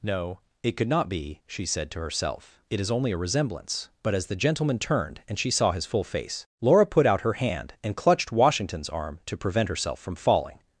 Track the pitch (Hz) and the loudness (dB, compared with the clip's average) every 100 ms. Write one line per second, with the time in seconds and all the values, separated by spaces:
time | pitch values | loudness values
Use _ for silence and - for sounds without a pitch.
0 | 107 95 87 92 _ _ 120 - 117 160 | -2 -2 -4 -8 _ _ -4 0 0 0
1 | 104 90 71 76 _ - 87 - 73 82 | 0 -4 -6 -12 _ -8 -4 -4 -4 -6
2 | 80 - 80 55 - _ _ 104 98 120 | -6 -2 -4 -6 -14 _ _ -4 0 0
3 | 131 87 90 135 139 85 - - - _ | 0 -2 0 0 0 -4 -8 -8 -8 _
4 | 110 98 - 92 139 156 151 120 - 143 | 0 0 -2 0 0 2 0 -2 0 0
5 | 76 62 - 104 131 - 104 87 - 107 | -2 -10 -8 -4 -2 2 2 2 -2 -2
6 | 90 80 - - - _ 117 190 208 - | -2 -6 -6 -12 -12 _ 4 6 6 4
7 | 135 98 117 104 127 85 58 - 110 101 | 4 4 0 -2 -2 -4 -8 -8 -6 2
8 | - 175 - 113 135 - 98 82 73 80 | 4 4 2 4 4 4 -4 -6 -6 -6
9 | 76 76 - 104 101 98 98 82 85 64 | -6 -10 -10 -4 -2 0 0 -2 -4 -6
10 | - 90 - 92 67 - _ _ | -8 -2 4 4 2 -16 _ _